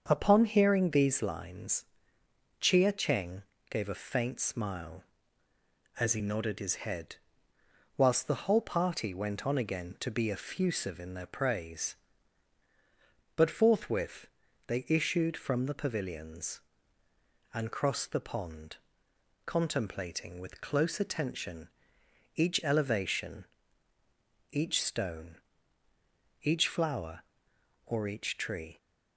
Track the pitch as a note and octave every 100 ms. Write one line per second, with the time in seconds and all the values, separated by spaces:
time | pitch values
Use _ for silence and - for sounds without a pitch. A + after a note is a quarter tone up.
0 | - D3+ - G#3 A3+ G#3 G3+ G3 F#3 C#3+
1 | C#3 C3 G2+ E2 F2 F#2 G2+ - - _
2 | _ _ _ _ _ _ - F#3 G3 G3
3 | - A#2 F2 F#2+ - _ _ A2+ G2+ F#2
4 | - B2+ A#2+ - - - G#2 F2+ E2 D#2+
5 | - _ _ _ _ _ _ _ _ -
6 | A#2 A2 G#2 G#2+ A2 G2 F#2+ - A2+ F2
7 | E2 - _ _ _ _ _ _ _ -
8 | C3 A#2+ - C3 - A3 - E3+ F3+ -
9 | G#2 F2+ G#2 G2+ C3+ C#3+ G#2 F#2+ F2 -
10 | - A2+ A2+ G2 - - F#3 - - E2
11 | F2+ F#2 F2+ - C3 G#2 E2 E2 - -
12 | _ _ _ _ _ _ _ _ _ _
13 | _ _ _ - D#3+ - A3+ A3 - G#2+
14 | E2 - - _ _ _ - A#2+ - D#3+
15 | - F3 E3 D#3+ - B2 C3 C#3+ C#3 A2+
16 | F#2+ D#2 D#2+ D#2+ - - _ _ _ _
17 | _ _ _ _ _ A#2 A2 - C#3+ C#3
18 | - C3+ - A2+ F2 D#2 D#2 - _ _
19 | _ _ _ _ - E3+ E3 C#3 G#2+ -
20 | F2+ - F2+ F2 F#2 - - C#3+ D#3+ -
21 | G3 - C3 - - E2 E2 _ _ _
22 | _ _ _ - F3 - D3+ D3+ C3+ G#2+
23 | F#2 - F2 E2+ F#2 _ _ _ _ _
24 | _ _ _ _ _ C#3+ E3 - - -
25 | F#2+ E2 E2 E2 _ _ _ _ _ _
26 | _ _ _ _ D3 D#3+ - - D#3+ B2
27 | E2 E2 _ _ _ _ _ _ - A2+
28 | G#2 G#2 - - - F#2+ D#2+ - _ _
29 | _